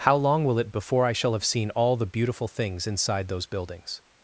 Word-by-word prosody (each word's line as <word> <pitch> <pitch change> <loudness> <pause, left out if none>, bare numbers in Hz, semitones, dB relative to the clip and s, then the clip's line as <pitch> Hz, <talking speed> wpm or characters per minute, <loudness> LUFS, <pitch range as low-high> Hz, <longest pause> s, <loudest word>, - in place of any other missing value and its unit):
"How 135 - +9
long 145 +2 +3
will 125 -4 +2
it 115 -2 -1
before 115 +4 +1
I 120 - +1
shall 120 +2 +1
have 110 -2 -2
seen 110 -3 +1
all 120 +4 +3
the 115 -2 -2
beautiful 115 +4 -2
things 100 -6 -4
inside 95 -2 -1
those 90 -1 -4
buildings? 90 -3 -8
115 Hz, 225 wpm, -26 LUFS, 95-125 Hz, -, How